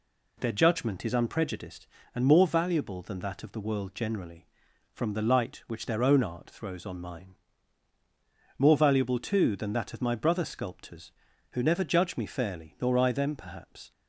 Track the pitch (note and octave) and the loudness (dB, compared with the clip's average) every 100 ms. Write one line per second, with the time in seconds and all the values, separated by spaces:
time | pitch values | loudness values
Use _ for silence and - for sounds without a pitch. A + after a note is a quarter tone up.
0 | _ _ _ _ A#2+ G#2 E3 E3+ A2+ F#2 | _ _ _ _ -4 4 4 4 -4 -4
1 | A2+ A#2+ A#2 - D#3+ G2+ F2 - - - | -2 0 0 0 -2 -4 -10 -16 -20 -20
2 | - A#2+ C3 D#3+ F3+ E3 F3+ E3+ - F#2 | -10 0 6 8 6 2 2 -2 -2 -8
3 | E2+ F#2+ G2 F#2 G#2 A2+ G#2 G#2 G2 - | -6 -6 -6 -6 -8 -6 -4 -4 -4 -4
4 | A2 G#2+ E2+ E2+ _ _ _ _ _ - | -4 -4 -8 -14 _ _ _ _ _ -6
5 | A2+ G#2+ A2 B2+ A#2 - - A2 - A2+ | -4 0 2 2 2 -10 -10 -8 -4 0
6 | B2+ C#3+ G2 E2+ - - G2+ F2+ G2+ F2+ | 4 4 2 -4 -16 -10 -10 -8 -8 -8
7 | F2 E2+ F#2+ F#2 _ _ _ _ _ _ | -8 -10 -16 -20 _ _ _ _ _ _
8 | _ _ _ _ _ - C#3 D3 D3+ C3+ | _ _ _ _ _ 2 4 6 6 4
9 | B2+ B2 - G3 D3 G2+ G#2 A2+ G#2+ A#2 | 2 -2 0 2 2 0 -2 -4 -6 -4
10 | A#2+ A#2 D#3 F3 - - F#2 - - E2 | -2 0 0 0 -4 -6 -10 -10 -18 -16
11 | - _ _ _ _ B2 C3 E3+ E3 E3 | -18 _ _ _ _ -2 0 0 2 2
12 | F3+ - G2 - A2 F2 D#2+ _ B2 B2 | 2 -2 -6 -2 -4 -4 -12 _ 0 2
13 | B2+ B2 C#3+ D3 F2+ F2+ - - - _ | 2 0 -2 -4 -10 -14 -16 -20 -20 _